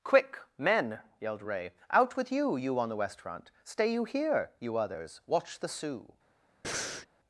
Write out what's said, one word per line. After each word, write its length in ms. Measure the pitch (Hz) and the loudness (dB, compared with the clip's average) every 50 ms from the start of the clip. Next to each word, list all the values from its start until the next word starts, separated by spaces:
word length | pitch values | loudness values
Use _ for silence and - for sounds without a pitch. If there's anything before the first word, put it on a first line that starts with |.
| _ | _
"Quick, 360 | - - 269 - - - - - _ _ | 8 6 6 6 6 -12 -16 -16 _ _
men!" 440 | - 135 175 220 220 151 113 107 - - - _ _ | 0 2 4 4 4 2 0 -6 -8 -12 -20 _ _
yelled 240 | 107 110 110 104 101 | -4 -4 -4 -4 -4
Ray. 320 | 104 101 92 90 87 _ _ - _ | -6 -4 -4 -6 -8 _ _ -6 _
"Out 240 | - 214 254 247 - | 6 6 6 6 2
with 160 | 262 254 - | -4 -4 -2
you, 240 | 262 277 294 262 165 | 0 0 0 0 0
you 240 | 127 127 135 131 123 | 0 0 0 0 0
on 100 | 117 113 | 0 0
the 60 | 110 | 0
west 260 | 104 101 98 - - | -2 -2 -4 -4 -10
front! 300 | - 92 85 85 - - _ _ _ | -12 -10 -10 -10 -12 -18 _ _ _
Stay 300 | - - - 214 226 233 | -10 -2 0 0 2 2
you 120 | 233 233 | 0 -2
here, 460 | - - 269 302 320 285 117 87 - _ _ | 0 -2 -2 0 2 2 2 0 -2 _ _
you 160 | 123 117 113 | -6 -2 0
others! 460 | 113 107 95 92 80 82 76 - - _ | 0 0 -2 -4 -8 -10 -12 -14 -18 _
Watch 320 | - 147 170 165 - - - | 0 0 0 0 -4 -10 -8
the 80 | - | -8
Sioux! 460 | 160 - - - 151 135 104 - - - _ _ _ _ _ _ _ _ _ - - - - - - - - - _ _ _ _ | -8 -6 -6 -6 -6 -6 -8 -12 -16 -20 _ _ _ _ _ _ _ _ _ -8 -6 -4 -4 -4 -6 -8 -10 -14 _ _ _ _